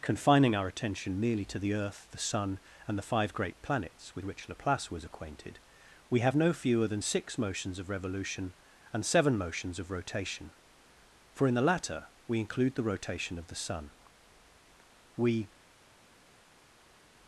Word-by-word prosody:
Confining 135 +2 +7
our 100 -1 +1
attention 95 -1 -3
merely 110 -3 +1
to 110 - -6
the 100 +1 0
earth, 100 -1 -4
the - - -15
sun, 95 -1 -1 0.3
and 105 - -1
the 100 - -5
five 110 -5 +1
great - - -4
planets - - -4
with - - -8
which - - -8
Laplace - - -1
was - - -7
acquainted, 75 -2 -13 0.5
we 125 -1 +4
have 130 +3 +4
no 165 +2 +6
fewer 120 -6 +3
than 105 -1 -3
six 185 - 0
motions 95 -4 -2
of 100 -1 -9
revolution 95 -1 -4 0.4
and 110 - -1
seven 150 -6 +6
motions 90 0 -4
of 95 -2 -8
rotation, 90 -3 -5 0.8
for 135 - +4
in 125 - +4
the 120 - +3
latter 175 +3 +2 0.2
we 115 -2 +1
include 125 +4 +1
the 135 - 0
rotation 95 -4 -3
of 85 - -13
the - - -13
sun. 75 -3 -5 1.2
We 115 -3 +2
105 Hz, 155 wpm, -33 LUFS, 95-120 Hz, 1.2 s, Confining